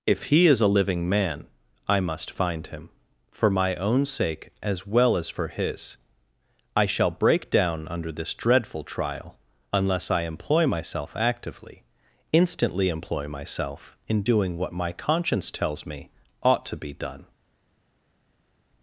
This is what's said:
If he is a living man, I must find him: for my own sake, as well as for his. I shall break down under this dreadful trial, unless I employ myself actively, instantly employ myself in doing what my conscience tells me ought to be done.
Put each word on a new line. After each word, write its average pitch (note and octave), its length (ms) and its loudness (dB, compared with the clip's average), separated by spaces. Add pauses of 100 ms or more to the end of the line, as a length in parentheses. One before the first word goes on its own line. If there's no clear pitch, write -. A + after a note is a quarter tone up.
If G2+ 180 0
he E3+ 220 6
is B2 140 6
a G#2+ 60 4
living F#2+ 400 2
man, F2+ 380 0 (420)
I G2+ 120 2
must E2 320 -2
find E2+ 340 -2
him: D#2 240 -12 (400)
for - 220 2
my F#2 240 0
own A#2 300 0
sake, E2 440 -4 (140)
as G2+ 240 -4
well A#2 280 2
as E2+ 140 -2
for E2 180 -4
his. - 500 -4 (800)
I G#2+ 120 4
shall F#2+ 240 0
break B2 400 0
down E2+ 360 2
under E2 240 -6
this D#2+ 220 -6
dreadful A#2 500 0
trial, D2 540 -6 (340)
unless G2 380 2
I F2 140 2
employ A2 420 0
myself D#2+ 500 -2
actively, - 680 -4 (500)
instantly A#2 560 2
employ D#2+ 380 -4
myself C#2+ 680 -4 (120)
in G#2+ 160 0
doing G#2 340 2
what E2+ 160 -4
my F2 220 -4
conscience D#3 580 -2
tells D2+ 340 -4
me D2 220 -10 (340)
ought B2+ 240 2
to - 120 -6
be D2 160 -10
done. C#2+ 320 -10 (1600)